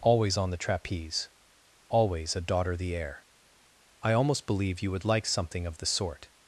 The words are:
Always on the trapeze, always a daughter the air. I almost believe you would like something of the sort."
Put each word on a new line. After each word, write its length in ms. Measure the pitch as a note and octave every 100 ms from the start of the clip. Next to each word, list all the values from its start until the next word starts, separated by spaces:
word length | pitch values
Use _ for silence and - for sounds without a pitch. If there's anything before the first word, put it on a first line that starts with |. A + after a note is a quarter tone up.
Always 340 | A#2+ A#2 G#2
on 140 | G2 F#2
the 80 | F2
trapeze, 720 | - F2+ - F2 D#2+ - - _ _ _ _ _ _
always 480 | A#2 G#2+ E2+ D#2+
a 60 | F#2+
daughter 340 | F2 F#2 F2+
the 200 | F2 F2+
air. 300 | E2+ D2 C#2 _ _ _ _ _ _ _ _
I 120 | A2+
almost 340 | A2+ C#3+ C#3 -
believe 340 | G2+ G2 F2+
you 80 | G2+
would 160 | F#2
like 220 | G#2 A2
something 420 | - - F2+ F2+ E2+
of 120 | D#2+
the 60 |
sort." 440 | - - F#2 D#2 - _